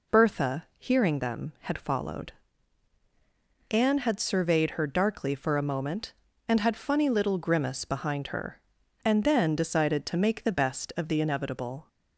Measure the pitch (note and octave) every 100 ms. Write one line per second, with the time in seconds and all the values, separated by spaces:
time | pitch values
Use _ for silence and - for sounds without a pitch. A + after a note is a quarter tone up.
0 | _ A3 A3+ - C3+ C3+ - _ - B3+
1 | G3 D3 B2 A2+ D3+ - - D#3+ - C3+
2 | - - - - _ _ _ _ _ _
3 | _ _ _ _ _ _ _ A3 C4 C#4+
4 | B3 G3 - F#3+ E3+ D#3+ D#3+ - D3+ F3+
5 | G#3 - C#3 C#3 D#3 D3 C#3+ C3+ C#3 F#3+
6 | - _ _ _ - A3+ A3 A3+ - D4
7 | D4 A3 G3+ F#3 D#3 E3 C3 C3 - C3+
8 | D#3 C#3+ C#3 - - - _ _ _ _
9 | A3 G#3+ G#3 D4 D#3+ D3+ E3 D#3+ D3+ D3
10 | C#3+ F3 G#3+ A3 F#3+ F3 C3 - - -
11 | D#3 D#3 D#3 C#3 C3+ B2+ B2 C3+ - _
12 | _